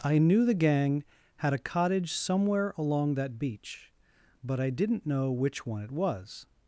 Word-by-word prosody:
I 145 Hz, +1 st, +3 dB
knew 180 Hz, +10 st, +6 dB
the 240 Hz, -1 st, +3 dB
gang 145 Hz, -4 st, +3 dB, 0.3 s
had 145 Hz, -2 st, 0 dB
a 140 Hz, -, -1 dB
cottage 175 Hz, +4 st, 0 dB
somewhere 200 Hz, +1 st, +1 dB
along 145 Hz, -1 st, 0 dB
that 135 Hz, -3 st, -4 dB
beach, 120 Hz, -5 st, -8 dB, 0.5 s
but 130 Hz, +1 st, -3 dB
I 130 Hz, -, 0 dB
didn't 205 Hz, -, -1 dB
know 135 Hz, -3 st, 0 dB
which 130 Hz, +1 st, -2 dB
one 105 Hz, -2 st, -6 dB
it 105 Hz, -, -12 dB
was. 150 Hz, -, -4 dB
145 Hz, 170 wpm, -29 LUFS, 135-180 Hz, 0.5 s, knew